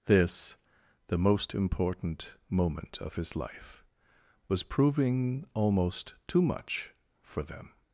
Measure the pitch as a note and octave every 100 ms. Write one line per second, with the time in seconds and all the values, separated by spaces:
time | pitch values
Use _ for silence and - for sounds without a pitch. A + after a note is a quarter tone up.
0 | - G2 F2 - - - _ _ _ _
1 | - E2+ F#2+ G#2 - A2 F#2+ - F2+ F2
2 | E2+ D#2+ - - _ F#2 F2 D2 - -
3 | - - D#2+ D#2+ C2+ - - - _ _
4 | _ _ _ _ _ F#2+ - - C#3+ C#3+
5 | C3 B2+ B2+ C3 - A2 G#2+ G2 F2+ -
6 | - - - F3 E3 - - - - _
7 | _ _ - - D2+ - E2 _ _